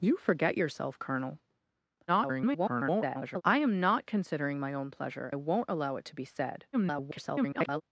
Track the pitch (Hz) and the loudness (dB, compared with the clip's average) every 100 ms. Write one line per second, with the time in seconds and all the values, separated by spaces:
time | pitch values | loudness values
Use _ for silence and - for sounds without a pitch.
0 | 185 359 - 160 156 - 156 - 139 - | 4 4 2 2 2 2 -2 -2 -6 -4
1 | - 131 131 151 _ _ _ _ _ _ | -4 -2 -2 -8 _ _ _ _ _ _
2 | - 185 247 262 233 277 - 120 269 196 | 0 2 2 0 0 2 0 2 2 2
3 | 139 135 123 - 170 262 294 190 185 233 | 0 -2 -6 0 2 4 4 4 4 2
4 | - 208 180 151 143 143 139 139 139 - | 0 -2 0 -2 0 -2 -2 -4 -6 -6
5 | 139 131 127 143 147 202 - 170 139 131 | -8 -6 -6 -4 0 0 0 -2 -2 -4
6 | - 143 131 - 127 - - 262 185 143 | -8 -10 -10 -4 -4 -4 -4 0 2 0
7 | 139 - - 277 247 - - 294 _ | -4 -8 -4 -2 -2 0 -2 -2 _